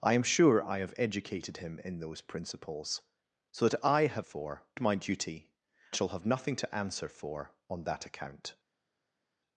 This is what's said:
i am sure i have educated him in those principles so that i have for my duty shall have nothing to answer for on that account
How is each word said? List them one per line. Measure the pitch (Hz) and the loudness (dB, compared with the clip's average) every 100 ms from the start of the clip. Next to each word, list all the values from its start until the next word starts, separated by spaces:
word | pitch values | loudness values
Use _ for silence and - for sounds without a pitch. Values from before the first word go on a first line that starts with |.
i | 104 | 6
am | 120 | 4
sure | 120 - 165 110 | 4 8 8 8
i | 90 98 | 4 -2
have | 92 - | -2 0
educated | 117 98 - 92 80 | 0 0 -4 -8 -8
him | - 85 82 | -8 -8 -8
in | 92 87 | -8 -6
those | 80 80 | -8 -10
principles | - 85 85 - - 76 76 - _ _ _ _ _ | -8 -8 -8 -10 -8 -8 -6 -8 _ _ _ _ _
so | - 113 | 2 4
that | - | 4
i | 139 147 151 | 4 4 4
have | 113 | 0
for | - 76 76 71 _ - | -6 -8 -8 -8 _ 0
my | 113 | 2
duty | 98 - 95 - 80 _ _ _ _ _ | 2 0 -4 -4 -8 _ _ _ _ _
shall | - 92 | -2 -2
have | 95 | 0
nothing | 101 131 - 127 | 0 0 0 -4
to | - | -4
answer | 104 98 - 78 | -4 -4 -6 -8
for | - 73 76 73 _ _ | -8 -8 -8 -10 _ _
on | 90 | -6
that | 82 78 - | -4 -4 -8
account | - 69 69 - - _ _ _ _ _ _ _ _ _ | -10 -12 -10 -16 -16 _ _ _ _ _ _ _ _ _